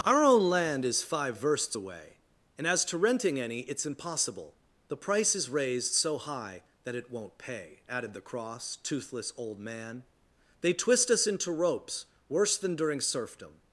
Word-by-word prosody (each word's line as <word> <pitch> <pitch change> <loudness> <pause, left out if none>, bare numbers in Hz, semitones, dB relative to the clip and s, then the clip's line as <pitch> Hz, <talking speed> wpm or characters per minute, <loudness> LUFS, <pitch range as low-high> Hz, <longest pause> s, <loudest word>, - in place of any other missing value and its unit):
"Our 295 - +6
own 240 -10 +8
land 165 -7 +1
is 120 -1 +2
five 140 -8 -3
versts 145 +1 +1
away, 95 -7 -9 0.4
and 150 - -7
as 180 +1 +4
to 175 -1 -3
renting 215 - +2
any 120 -1 -4
it's 145 +3 -4
impossible; 155 +2 -3 0.3
the - - -6
price 205 +1 +3
is 180 -10 -2
raised 125 -3 -1
so 155 -2 +4
high 115 -13 -9 0.2
that 125 -1 -7
it 120 0 -9
won't 110 -7 -11
pay," - - -12
added 125 -4 -5
the 100 - -13
cross, 115 +1 -8
toothless 130 -5 -6
old 110 -3 -9
man. 115 +3 -11 0.6
"They 175 +1 +3
twist 245 +7 +4
us 225 -1 +6
into 195 -3 -1
ropes, 175 - -2 0.2
worse 210 0 +3
than 190 -4 -3
during 150 -3 -1
serfdom." - - -3
145 Hz, 170 wpm, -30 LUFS, 120-180 Hz, 0.6 s, own